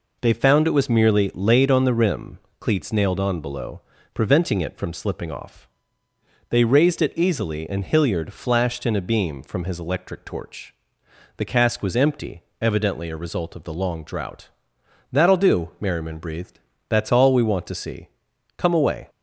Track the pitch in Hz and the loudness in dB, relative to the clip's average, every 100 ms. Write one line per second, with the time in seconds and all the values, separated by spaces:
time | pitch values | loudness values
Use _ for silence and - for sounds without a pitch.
0 | _ _ 120 110 135 147 156 147 135 113 | _ _ -2 2 4 4 4 0 2 4
1 | 110 104 98 - 98 123 135 127 131 113 | 4 4 0 0 2 4 4 4 2 2
2 | 110 65 52 - _ _ - 98 - 107 | 0 0 -8 -16 _ _ -2 -2 -2 0
3 | 101 90 98 90 73 69 57 85 _ _ | 0 0 -2 -2 -4 -6 -8 -12 _ _
4 | _ - 107 147 170 101 78 - 90 - | _ -4 2 2 4 -2 -2 -4 -8 -4
5 | 104 90 82 71 - - _ _ _ _ | -4 -4 -6 -8 -12 -20 _ _ _ _
6 | _ _ _ _ _ 120 117 139 175 170 | _ _ _ _ _ 0 4 4 4 2
7 | 160 - 180 135 85 78 80 98 92 156 | -4 0 -2 0 -4 -4 -4 -6 0 2
8 | 143 90 78 - 123 120 120 - 123 107 | 2 0 -4 -8 0 0 0 -2 -2 -2
9 | 92 113 87 69 - 95 87 87 85 92 | 0 -2 -2 -6 -8 -6 -4 -6 -4 -6
10 | - 82 - 80 - - - _ _ _ | -6 -14 -10 -10 -10 -16 -20 _ _ _
11 | _ _ - - 107 123 120 - 98 110 | _ _ -20 -10 -2 2 2 0 -2 2
12 | 147 - 67 80 _ _ 113 104 101 71 | 2 0 -12 -12 _ _ 0 0 0 -2
13 | 82 80 85 95 82 85 80 80 92 82 | -6 -6 -6 -6 -6 -8 -8 -4 -4 -4
14 | 76 80 57 50 - _ _ _ _ _ | -8 -8 -8 -12 -20 _ _ _ _ _
15 | _ 127 175 185 190 98 82 _ 101 85 | _ 2 4 4 4 2 -2 _ -2 -2
16 | 80 80 80 80 92 _ _ _ _ 110 | -4 -8 -6 -8 -10 _ _ _ _ -2
17 | - 123 135 127 110 95 - - 85 64 | 2 4 4 4 2 -2 -4 -10 -10 -12
18 | 92 _ _ _ _ - 180 170 127 60 | -16 _ _ _ _ -2 0 2 2 -2
19 | - _ | -10 _